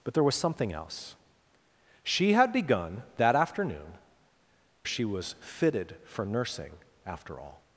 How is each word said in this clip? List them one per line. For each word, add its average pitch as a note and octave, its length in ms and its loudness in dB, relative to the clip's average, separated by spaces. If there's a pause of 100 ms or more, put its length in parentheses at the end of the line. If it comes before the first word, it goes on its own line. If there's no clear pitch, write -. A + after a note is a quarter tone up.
But - 100 -6
there D#3+ 100 4
was C#3 120 4
something C#3 380 -2
else. - 420 -12 (880)
She G3+ 300 2
had A#3+ 180 6
begun, A2+ 520 0 (140)
that A#2+ 180 6
afternoon, F2+ 640 -2 (880)
she - 200 -2
was G2 360 -4
fitted A2 640 -2
for - 200 -6
nursing G2+ 480 -4 (320)
after E2 340 -12
all. C#2 240 -16 (140)